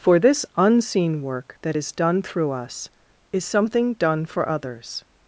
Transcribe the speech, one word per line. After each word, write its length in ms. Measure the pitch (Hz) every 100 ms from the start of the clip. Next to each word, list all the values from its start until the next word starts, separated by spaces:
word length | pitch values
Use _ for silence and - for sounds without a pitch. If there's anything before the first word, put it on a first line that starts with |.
For 160 | - 175
this 300 | 226 285 - -
unseen 640 | 196 233 226 196 170 156
work 360 | 135 127 - -
that 160 | 160
is 160 | 151 147
done 320 | - 165 185
through 300 | 185 180 151
us 340 | 131 120 - - _ _ _ _
is 100 | 190
something 520 | - 208 220 233 240
done 300 | 226 160 156
for 220 | 160 185 -
others. 560 | 156 131 117 - - _ _